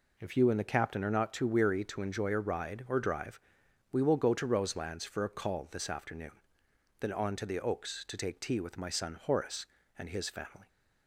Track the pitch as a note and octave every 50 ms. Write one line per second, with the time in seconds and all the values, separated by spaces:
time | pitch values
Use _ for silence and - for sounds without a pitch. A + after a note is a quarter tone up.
0 | _ _ _ _ - F#2 - C3 B2+ A#2+ A2+ G#2 G2+ - - A#2+ A#2 - - G#2
1 | F#2+ G#2 A2 A2 A2+ - - - B2+ A#2 A2 A#2 A2 G#2 F#2+ F#2+ G#2 - - -
2 | G2 G2 F#2+ A2+ G#2 G2 G#2 G#2+ G#2 G2+ F2 E2+ E2+ D#2 G2+ A#2 B2+ B2 C3 C3
3 | A#2 G2+ E2 D2 - - - - _ _ _ _ _ _ _ _ _ _ - C3
4 | C3+ D3 D#3+ C3+ B2+ A#2+ A#2+ - C#3+ B2 A#2+ G2+ G2 F#2 - F2 D#2+ E2 E2 E2+
5 | - - - G#2 G2+ G2+ - - - G#2 F#2+ D#2+ C#2+ - - G2 - - E2 D2
6 | - - - E2 E2 D2 - _ _ _ _ _ _ _ _ _ _ _ _ _
7 | - G#2+ F#2 G2 G#2+ G2+ G2 F#2+ A2 G2 F#2 F2 F#2 A#2+ F#2+ - - - - -
8 | - - - G2+ G#2 F#2 - _ - - C3+ G#2+ E2+ E2+ - - F2+ F2+ - -
9 | - E2 E2 - - - C#3 G2+ - - - - - _ _ _ _ _ _ -
10 | F2+ E2+ F2 G2+ E2+ - - D#2+ D#2 - - - - _ _ _ _ _ _ _
11 | _